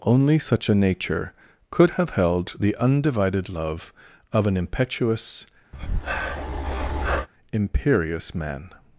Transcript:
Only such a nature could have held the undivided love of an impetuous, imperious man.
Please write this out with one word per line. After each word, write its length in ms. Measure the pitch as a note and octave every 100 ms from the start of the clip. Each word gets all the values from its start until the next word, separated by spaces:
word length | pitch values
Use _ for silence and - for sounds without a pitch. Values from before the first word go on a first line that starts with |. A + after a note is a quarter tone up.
Only 360 | - B2 C#3 D#3
such 320 | - A#2+ -
a 40 |
nature 600 | G2+ G2 F#2 - E2 F#2 _ _ _ _
could 220 | - E3+
have 200 | - E3+
held 440 | - F2 F2+ F2+ -
the 180 | G#2 -
undivided 720 | B2 C#3 D3 A#2+ F#2+ F#2+ F#2
love 420 | E2+ D#2+ D#2+ - _ - - _
of 140 | A2 G#2
an 100 | F#2
impetuous, 920 | F2 - B2+ - A#2+ A2+ - - - _ _ - - - - - - - - - - - - - - - - _ _
imperious 840 | A2 G2 - D3 A#2 D#2+ E2 -
man. 400 | F2 D2+ C#2 F#2 - _